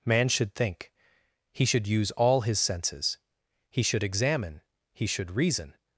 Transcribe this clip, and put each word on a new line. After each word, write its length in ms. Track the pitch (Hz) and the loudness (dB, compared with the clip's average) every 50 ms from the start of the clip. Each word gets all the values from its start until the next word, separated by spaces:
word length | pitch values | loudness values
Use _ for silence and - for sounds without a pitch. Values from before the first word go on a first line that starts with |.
| _ | _
Man 220 | 113 113 117 127 131 | 4 4 4 4 2
should 260 | - - 117 104 _ | 2 0 0 -2 _
think; 360 | - 120 101 87 _ - - _ _ _ _ _ _ _ _ _ _ _ _ | -2 -2 -2 -2 _ -18 -20 _ _ _ _ _ _ _ _ _ _ _ _
he 140 | _ - 135 | _ 0 0
should 220 | - - 123 104 | 2 2 0 0
use 240 | 101 107 107 104 98 | 2 0 0 0 -2
all 300 | - - 120 123 131 131 | 0 2 2 4 4 2
his 180 | 104 117 107 - | 0 0 0 0
senses; 580 | - - 95 87 80 - 73 71 71 - - _ _ _ _ _ _ _ _ _ _ _ | 0 -2 -2 -4 -4 -6 -6 -4 -6 -6 -6 _ _ _ _ _ _ _ _ _ _ _
he 140 | - 135 113 | -2 0 0
should 200 | - - 107 104 | 0 0 0 -2
examine; 580 | 98 95 98 120 139 160 139 101 82 78 78 _ _ _ _ _ _ _ | -2 0 0 0 0 0 0 -4 -6 -10 -14 _ _ _ _ _ _ _
he 140 | - 117 | -4 -4
should 240 | 98 - - 95 85 | -2 -2 -4 -6 -4
reason. 440 | 90 113 160 185 - 87 80 71 - _ _ _ _ | 0 0 0 2 0 -2 -6 -10 -16 _ _ _ _